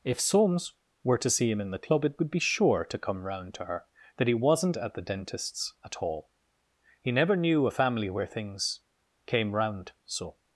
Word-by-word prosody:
If 125 -2 -2
Soames 180 -4 +4 0.3
were 125 -1 +3
to 130 - 0
see 120 0 +4
him 105 -1 -1
in 100 - -6
the 95 0 -6
club 155 -1 +2
it 145 -1 -1
would 165 -3 -1
be 175 - 0
sure - - +4
to - - -6
come 95 -2 -5
round 95 -1 -8
to - - -8
her - - -6 0.3
that 130 - +2
he 120 - +5
wasn't 160 +9 +3
at 115 -5 -6
the - - -7
dentist's 95 +1 -5
at - - -9
all. 80 -1 -5 0.7
He 125 - 0
never 160 +11 +5
knew 165 -6 +4
a - - 0
family 120 -7 +1
where 95 - -3
things 100 -3 -3 0.5
"came 110 -4 +1
round" 105 -3 -2 0.2
so. - - -6
120 Hz, 205 wpm, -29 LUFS, 100-155 Hz, 0.7 s, he